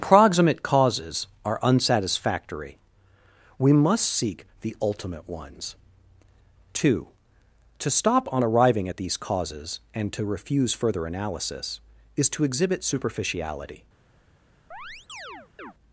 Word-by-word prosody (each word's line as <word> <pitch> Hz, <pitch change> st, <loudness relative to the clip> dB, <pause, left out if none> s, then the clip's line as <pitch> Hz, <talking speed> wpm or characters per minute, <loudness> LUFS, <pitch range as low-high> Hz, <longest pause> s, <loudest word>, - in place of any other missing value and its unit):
PROXIMATE 180 Hz, -, +7 dB
CAUSES 120 Hz, -, +1 dB, 0.2 s
ARE 110 Hz, +1 st, -2 dB
UNSATISFACTORY; 125 Hz, -7 st, 0 dB, 0.8 s
WE 135 Hz, +2 st, +6 dB
MUST 155 Hz, +10 st, +4 dB
SEEK 100 Hz, -6 st, -2 dB
THE 110 Hz, 0 st, -7 dB
ULTIMATE 95 Hz, -6 st, -5 dB
ONES. 80 Hz, 0 st, -10 dB, 1.0 s
Two. -, -, +1 dB, 0.7 s
To 145 Hz, -, -3 dB
stop, 245 Hz, -, +3 dB
on 130 Hz, -1 st, +1 dB
arriving 115 Hz, -4 st, +3 dB
at 90 Hz, -, -8 dB
these 90 Hz, -4 st, -3 dB
causes, 75 Hz, -3 st, -6 dB
and 105 Hz, -3 st, -4 dB
to 105 Hz, -, -5 dB
refuse 120 Hz, +2 st, -1 dB
further 110 Hz, -8 st, -2 dB
analysis, 85 Hz, -9 st, -6 dB, 0.3 s
is 140 Hz, -2 st, +3 dB
to 150 Hz, -, -1 dB
exhibit 180 Hz, +8 st, -1 dB
superficiality. 105 Hz, -, -4 dB
110 Hz, 100 wpm, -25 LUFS, 95-140 Hz, 1.0 s, PROXIMATE